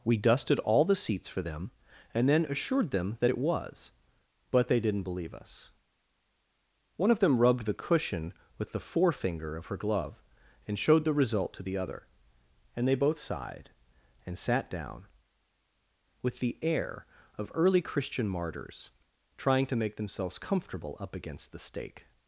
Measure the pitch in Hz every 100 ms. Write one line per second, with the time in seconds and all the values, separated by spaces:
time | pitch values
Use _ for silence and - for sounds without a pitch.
0 | 120 113 113 127 - 143 - 113 175 196
1 | - 95 - - 82 78 98 _ _ -
2 | - 117 127 156 160 143 - 269 165 98
3 | 95 113 123 120 147 127 - - - _
4 | _ _ _ _ _ 123 120 120 107 101
5 | 90 90 82 - - - - _ _ _
6 | _ _ _ _ _ _ _ _ _ -
7 | 202 226 180 123 123 123 107 101 - 165
8 | - 85 82 - _ - 110 98 - 160
9 | 180 - 95 82 78 80 - 95 104 104
10 | 71 - _ _ _ _ - 104 - 156
11 | 156 147 123 107 90 - 92 95 92 -
12 | _ _ _ _ _ _ _ - 127 135
13 | 139 160 - 80 55 50 - _ _ _
14 | _ _ - 87 - 123 - 87 67 55
15 | 98 _ _ _ _ _ _ _ _ _
16 | _ _ 127 - 123 - 160 147 67 -
17 | - - _ - 104 - 180 185 - 147
18 | - - 107 90 85 73 - - - _
19 | _ _ _ - 135 131 135 117 110 -
20 | 107 - 92 - - 190 - 87 76 -
21 | 95 92 85 73 - - - - 55 -
22 | _ _